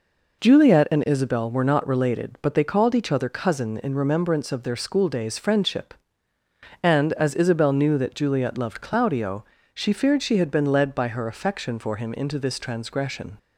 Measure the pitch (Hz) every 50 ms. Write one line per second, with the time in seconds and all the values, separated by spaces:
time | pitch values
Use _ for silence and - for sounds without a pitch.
0 | _ _ _ _ _ _ _ _ - 220 269 294 311 269 185 151 147 - 160 151
1 | 127 - 147 131 135 123 131 117 113 117 117 131 127 135 147 147 - 131 131 127
2 | 127 127 117 107 - 104 - - - 151 - 160 147 - - 202 220 240 240 240
3 | 208 - 151 127 131 123 - - - 190 160 135 123 110 110 107 - 135 135 139
4 | 139 139 151 165 175 170 165 151 123 - 143 120 120 131 120 - - - - 190
5 | 202 165 135 123 110 110 - - - 208 214 214 185 - - - - _ - _
6 | _ _ _ _ _ _ _ _ _ _ _ _ - - - _ - 175 160 143
7 | 143 160 - - 156 147 139 - 170 180 175 156 156 143 139 139 147 151 151 139
8 | 127 - - - 147 143 139 135 127 120 - 127 123 110 - - - - - 233
9 | 247 214 147 120 110 95 95 104 - _ _ _ _ _ _ - - 208 202 -
10 | - 269 294 269 - - 233 190 175 147 - 151 147 143 139 139 143 139 135 135
11 | 123 117 113 123 113 113 - - - 196 196 - - - 117 110 - 113 107 101
12 | 120 113 113 - 139 143 151 139 135 131 - - - - 117 113 113 - - 139
13 | 139 131 - - - - 104 - _ _ _